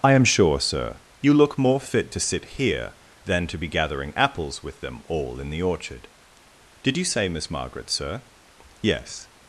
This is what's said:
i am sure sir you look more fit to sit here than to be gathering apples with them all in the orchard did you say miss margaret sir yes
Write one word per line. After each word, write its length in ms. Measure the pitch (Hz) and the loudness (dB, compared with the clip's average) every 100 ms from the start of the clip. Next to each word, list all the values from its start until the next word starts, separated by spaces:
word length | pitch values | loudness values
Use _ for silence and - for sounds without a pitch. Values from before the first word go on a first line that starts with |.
i 100 | 135 | 8
am 100 | 135 | 6
sure 360 | 117 - 87 71 | 6 6 6 4
sir 400 | - 71 57 55 - - | 0 -4 -6 -10 -18 0
you 120 | 139 | 4
look 280 | 147 147 - | 6 6 4
more 200 | 131 135 | 2 2
fit 320 | - 120 - | 0 -2 -2
to 100 | 92 | -6
sit 340 | - 90 - | -4 -4 -8
here 380 | - 127 67 52 - - - | -2 -2 0 -6 -14 -20 -16
than 220 | - 90 85 | -4 -2 -2
to 100 | 82 | -6
be 100 | 80 | -4
gathering 460 | 82 78 71 71 | -2 -2 -4 -6
apples 480 | - - - 73 - | 0 -2 -2 -8 -8
with 160 | 73 - | -12 -10
them 240 | 67 60 - | -12 -12 -6
all 340 | 80 65 62 | -6 -4 -8
in 80 | 69 | -8
the 120 | 78 | -4
orchard 460 | 90 82 - 64 - _ _ _ _ _ _ _ | -2 -2 -8 -14 -20 _ _ _ _ _ _ _
did 140 | - 170 | -2 -2
you 60 | |
say 240 | 180 120 98 | -2 -2 -2
miss 220 | 80 - | -4 -6
margaret 400 | 71 64 62 - | -8 -8 -12 -8
sir 320 | - 71 110 - _ _ _ - _ | -6 -6 -8 -12 _ _ _ -20 _
yes 460 | 110 65 - - - _ | -2 -2 -6 -16 -18 _